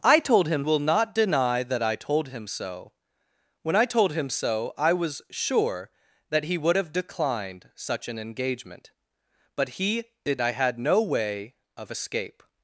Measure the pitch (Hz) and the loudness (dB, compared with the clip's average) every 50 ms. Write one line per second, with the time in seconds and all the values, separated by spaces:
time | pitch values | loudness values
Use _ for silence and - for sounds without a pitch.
0 | - 220 294 330 311 - 247 202 175 151 165 143 139 151 156 147 147 151 165 202 | 6 6 6 6 6 6 4 4 6 4 0 0 2 2 2 2 4 2 2 2
1 | 226 214 190 220 220 196 170 135 131 123 123 123 127 123 127 117 113 110 110 - | 2 0 2 0 2 4 4 2 2 2 0 -2 -2 -2 -2 0 0 -2 -2 -4
2 | - - 147 156 151 135 123 117 107 101 - - 101 92 90 90 101 110 _ _ | -2 -2 0 0 0 -2 -8 -10 -10 -10 -8 -8 -8 -8 -8 -10 -12 -16 _ _
3 | _ _ _ _ _ _ _ _ _ _ _ _ _ 160 170 208 240 - - 233 | _ _ _ _ _ _ _ _ _ _ _ _ _ 0 2 2 2 4 4 2
4 | 208 175 147 165 139 131 - - - 120 110 110 113 127 - - 147 165 180 180 | 4 4 2 -2 -4 -4 -4 -2 -2 0 0 0 -2 -6 -4 0 2 2 2 2
5 | 170 156 - - - _ - - - - 262 233 156 117 95 90 95 _ _ _ | 0 -4 -4 -10 -16 _ -8 -6 -4 0 2 2 2 2 -2 -6 -10 _ _ _
6 | _ _ _ _ _ _ 151 156 147 160 180 165 147 165 175 190 185 160 147 175 | _ _ _ _ _ _ -2 -2 0 0 -4 0 2 2 2 2 0 -2 -4 -4
7 | 180 - - - 160 139 123 110 98 95 92 92 - - _ - - - 123 113 | -4 -4 -4 -2 0 0 0 -2 -4 -8 -10 -14 -18 -20 _ -14 -6 -4 -4 -4
8 | - - 117 113 107 110 110 131 127 131 127 113 - 92 - - - - _ _ | -4 -8 -8 -8 -8 -8 -6 -4 -2 -2 -4 -4 -8 -16 -18 -18 -18 -20 _ _
9 | _ _ _ _ _ _ _ _ _ _ _ - 139 120 - - 202 202 220 233 | _ _ _ _ _ _ _ _ _ _ _ -4 -4 -4 -2 -2 0 0 0 -2
10 | 226 _ _ _ _ 147 139 123 120 120 113 123 135 127 120 117 120 143 180 214 | -4 _ _ _ _ -4 -2 0 0 -2 0 0 0 0 0 0 0 2 2 2
11 | 226 180 143 117 110 104 104 101 101 120 _ _ _ _ _ - 110 101 117 - | 2 2 0 0 0 -2 -4 -6 -8 -10 _ _ _ _ _ -14 -12 -10 -8 -10
12 | - - - 117 98 92 _ _ _ _ _ _ | -8 -4 -4 -4 -4 -6 _ _ _ _ _ _